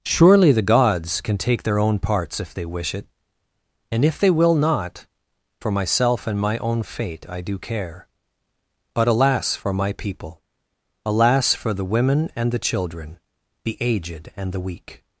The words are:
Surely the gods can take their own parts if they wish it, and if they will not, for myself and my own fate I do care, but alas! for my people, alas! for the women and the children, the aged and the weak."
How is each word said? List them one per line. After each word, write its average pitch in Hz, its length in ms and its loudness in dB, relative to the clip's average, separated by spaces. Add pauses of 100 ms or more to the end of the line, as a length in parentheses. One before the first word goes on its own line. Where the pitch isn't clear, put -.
Surely 185 480 6
the 110 100 2
gods 101 600 2
can 104 160 -2
take 120 260 -2
their 107 160 0
own 104 200 2
parts 92 400 -2
if 90 140 -10
they 87 120 -6
wish 85 300 -6
it, 101 120 -10 (840)
and 113 120 2
if 156 160 0
they 196 100 4
will 165 260 4
not, 143 500 -2 (540)
for 110 120 -4
myself 113 560 0
and 104 120 -2
my 104 180 -2
own 117 260 -2
fate 90 460 -8
I 90 120 -8
do 98 160 -6
care, 92 500 -8 (840)
but 117 140 2
alas! 123 480 2
for - 180 -4
my 98 200 -2
people, - 480 -8 (640)
alas! 117 480 4
for - 200 -4
the 95 120 -4
women 131 500 0
and 120 160 -2
the 120 80 -4
children, 82 600 -6 (440)
the 110 160 -6
aged 87 560 -4
and 95 180 -4
the 92 60 -4
weak." - 440 -10 (160)